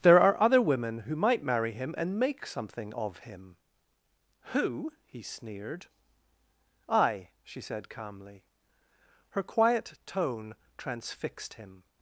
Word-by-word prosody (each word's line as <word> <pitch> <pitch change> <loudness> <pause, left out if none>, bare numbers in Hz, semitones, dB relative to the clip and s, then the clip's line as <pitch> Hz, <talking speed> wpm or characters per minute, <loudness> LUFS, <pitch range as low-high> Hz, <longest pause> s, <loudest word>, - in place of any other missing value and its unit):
There 175 0 +12
are 195 +2 +6
other 250 +4 +8
women 120 - 0
who 125 +8 -5
might 225 +9 +3
marry 115 -2 0
him 130 +8 -6
and 185 +5 -2
make 265 +2 0
something 110 0 -8
of 105 -4 -6
him." 95 -5 -16 1.0
"Who?" 305 - -1
he 120 - -13
sneered. 110 - -9 1.0
"I," 95 -3 +3
she - - -12
said - - -8
calmly. 100 -2 -13 0.9
Her 195 - -1
quiet 225 +3 +2
tone 115 - -3 0.2
transfixed 120 -3 -7
him. 95 -4 -18
120 Hz, 125 wpm, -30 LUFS, -, 1.0 s, There